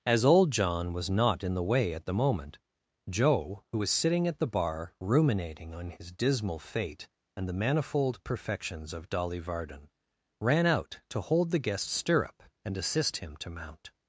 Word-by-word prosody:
As 120 0 +4
old 175 +5 +9
John 90 -7 0
was 90 +2 -3
not 115 +2 +3
in 90 -1 -1
the 90 - -1
way 115 0 +2
at 80 +1 -9
the 90 - -4
moment, 100 - 0 0.5
Joe, 105 -1 +1
who 115 - -2
was 105 -3 0
sitting 175 +1 +3
at 160 - -4
the 160 - +1
bar 85 -5 -3
ruminating 95 - +1
on 85 +1 -9
his 85 +1 -15
dismal 105 - 0
fate - - -6 0.3
and 95 -1 -5
the - - -4
manifold 130 - 0
perfections 80 0 -5
of 85 +2 -10
Dolly 90 0 -3
Varden, 80 -4 -8 0.5
ran 150 +10 +4
out 165 -3 +1
to - - -4
hold 165 +2 +2
the 175 - +3
guest's 105 -7 -2
stirrup - - +1 0.2
and 95 -2 -5
assist 140 - +1
him 80 -5 -10
to - - -9
mount. 80 -2 -13
95 Hz, 180 wpm, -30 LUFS, 85-130 Hz, 0.5 s, old